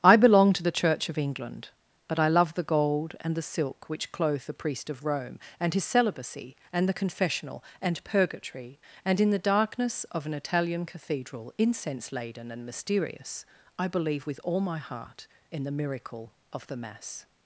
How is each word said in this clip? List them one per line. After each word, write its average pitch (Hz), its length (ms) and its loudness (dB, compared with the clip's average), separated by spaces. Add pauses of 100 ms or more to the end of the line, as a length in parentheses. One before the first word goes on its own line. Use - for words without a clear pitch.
"I 185 120 12
belong 208 380 8
to 180 100 -2
the 170 80 2
Church - 380 0
of 151 80 -4
England. 127 520 -4 (380)
But 160 100 -2
I 156 100 4
love 165 280 4
the 170 80 -2
gold 151 580 0
and 165 140 0
the 160 80 -4
silk - 440 -4
which - 240 -6
clothe 151 320 0
the - 100 -10
priest - 360 -6
of 135 160 -10
Rome, 131 340 -4 (200)
and 170 140 0
his 190 120 0
celibacy, 170 720 -2 (160)
and 180 160 2
the 185 40 0
confessional, - 720 -4 (160)
and 175 240 -4
purgatory: 139 760 -2 (260)
and 185 140 2
in 208 100 4
the 202 100 2
darkness 214 680 0
of 151 200 -6
an 156 80 -4
Italian 170 540 0
cathedral, 127 720 -8
incense 190 520 -2
laden 117 380 -8
and 120 160 -10
mysterious, - 800 -4 (320)
I 185 100 -2
believe 156 380 -2
with 143 180 -6
all 180 180 -2
my 170 180 -4
heart - 480 -12 (240)
in 143 140 -6
the 143 60 -4
miracle 135 600 -6 (180)
of - 140 -10
the 135 120 -10
Mass. 110 500 -14 (180)